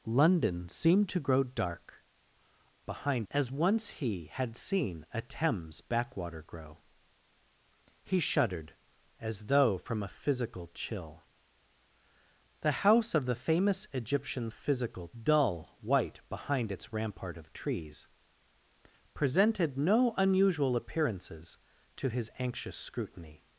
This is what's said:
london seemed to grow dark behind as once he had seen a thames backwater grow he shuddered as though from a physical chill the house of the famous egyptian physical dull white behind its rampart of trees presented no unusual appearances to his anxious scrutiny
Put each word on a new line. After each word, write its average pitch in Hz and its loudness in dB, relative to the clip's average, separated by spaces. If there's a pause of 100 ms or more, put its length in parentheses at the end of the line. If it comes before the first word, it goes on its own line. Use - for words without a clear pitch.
london 117 4
seemed 185 2
to 185 -2
grow 135 2
dark 98 -4 (800)
behind 120 -2
as 131 0
once 180 0
he 95 -2
had 120 -4
seen 98 -2
a 117 -2
thames 92 -2
backwater 90 -4
grow 78 -12 (1200)
he - 0
shuddered 92 0 (460)
as 107 -6
though 123 4
from 107 -4
a 98 -4
physical 120 -4
chill 80 -8 (1400)
the 151 -2
house 220 6
of 139 2
the 123 2
famous 185 2
egyptian 127 -2
physical 120 -2
dull 113 2
white 107 0
behind 117 -2
its - -8
rampart 107 -4
of 78 -14
trees 87 -6 (1040)
presented 156 2
no 220 4
unusual 185 4
appearances 101 -2 (360)
to - -4
his 113 -2 (120)
anxious - -4
scrutiny 82 -8 (140)